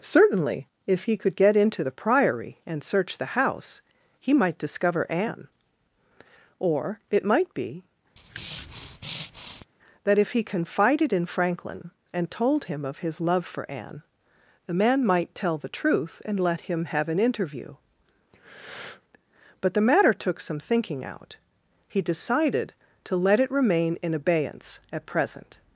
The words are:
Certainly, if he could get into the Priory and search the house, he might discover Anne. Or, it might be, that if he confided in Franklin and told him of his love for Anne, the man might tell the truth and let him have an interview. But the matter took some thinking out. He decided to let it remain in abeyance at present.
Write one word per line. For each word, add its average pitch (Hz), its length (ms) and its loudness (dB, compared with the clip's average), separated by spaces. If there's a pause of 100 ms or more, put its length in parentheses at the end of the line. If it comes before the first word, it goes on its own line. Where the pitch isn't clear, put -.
Certainly, 185 640 4 (200)
if 185 160 0
he 226 120 0
could 190 200 -2
get 202 200 6
into 208 280 2
the 131 80 -2
Priory 147 720 0
and 151 180 -6
search - 360 -2
the - 180 -4
house, 208 440 -2 (380)
he 254 140 0
might 190 240 2
discover 165 520 -2
Anne. 170 380 -4 (1120)
Or, 160 400 -2 (120)
it 202 120 2
might 277 300 2
be, 135 320 -6 (2250)
that 202 140 4
if 208 160 2
he 233 100 2
confided 220 680 2
in 175 120 2
Franklin 175 640 -4 (220)
and 175 180 -2
told 277 360 0
him 147 180 -6
of 139 160 -8
his 165 200 -4
love 175 260 0
for - 260 -10
Anne, 139 300 -12 (640)
the 180 80 -4
man 240 320 2
might 180 280 2
tell 165 240 -2
the - 100 -8
truth 190 580 -2
and 208 120 -4
let 175 240 0
him 170 240 -4
have 151 220 -2
an 165 120 0
interview. 170 560 -2 (1800)
But 185 140 0
the 208 60 4
matter 269 320 6
took - 260 -2
some 151 200 -6
thinking 170 460 -2
out. - 320 -14 (520)
He 196 120 0
decided 180 720 0 (320)
to 185 120 -2
let 190 240 4
it 262 100 2
remain 170 520 2
in 160 120 -2
abeyance 156 680 -2 (120)
at 160 140 -8
present. - 520 -6 (160)